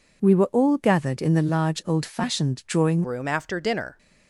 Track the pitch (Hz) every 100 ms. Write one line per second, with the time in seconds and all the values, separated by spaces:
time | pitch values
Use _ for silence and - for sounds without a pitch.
0 | _ _ 196 190 196 240 277 285 220 180
1 | 147 131 160 165 156 160 160 160 - 160
2 | 151 - 240 - 143 131 - 170 160 165
3 | 170 123 139 156 - 180 208 214 - -
4 | _ _